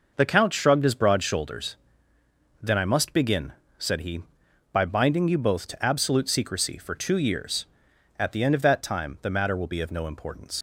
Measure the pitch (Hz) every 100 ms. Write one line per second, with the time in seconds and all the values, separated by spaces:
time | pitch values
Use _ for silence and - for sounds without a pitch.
0 | _ - 139 180 214 - 147 143 139 113
1 | 107 98 - 90 69 58 - - _ _
2 | _ _ _ _ _ _ 107 101 92 143
3 | - 165 123 95 69 - _ _ - 85
4 | 87 82 - _ _ _ _ 98 92 104
5 | 135 160 175 170 117 90 - - 117 143
6 | - 135 131 - 107 95 - - - 85
7 | - 185 131 85 - - - _ _ _
8 | _ - 101 107 127 147 143 139 - 95
9 | 76 67 101 95 98 92 85 85 80 85
10 | 80 76 78 67 - -